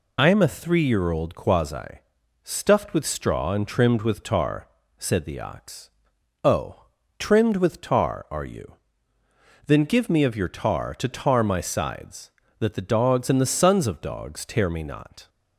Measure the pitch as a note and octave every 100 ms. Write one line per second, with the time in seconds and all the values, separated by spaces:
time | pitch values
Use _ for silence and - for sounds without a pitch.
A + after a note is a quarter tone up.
0 | _ - D3 G#3 E3 - E3+ F3 C#3+ G#2+
1 | F2 D#2+ E2 - - F2+ D2+ C#2 G1+ -
2 | _ _ _ _ - - - G#3 - E3
3 | - - A2 C#2 D2 G2+ G#2 - A#2+ A#2
4 | A2+ G2+ - F#2+ B1+ G#1 - _ _ _
5 | - F#2+ D2+ C2+ G1+ A1 - - - _
6 | _ _ _ _ D3 F2 G1+ - _ _
7 | _ _ - G#3+ A3+ G3 F3+ - - B2
8 | D#2 G1+ - D2+ C2+ A1 - - _ _
9 | _ _ _ _ _ _ - D3+ D3+ A#3+
10 | A3+ E3 C#3 A2 F2+ - A2+ D#2+ A#1+ D2
11 | B2 - D3 B2 G#2+ F2+ - - C#2+ G#1+
12 | - - - _ _ _ A2 - F#2+ A2
13 | B2 B2+ B2+ C3 C3 - F3+ G3 A#2+ D#2+
14 | D2+ A1+ A#1+ D#2 - - F#2 E2 D2+ B1+
15 | - - - _ _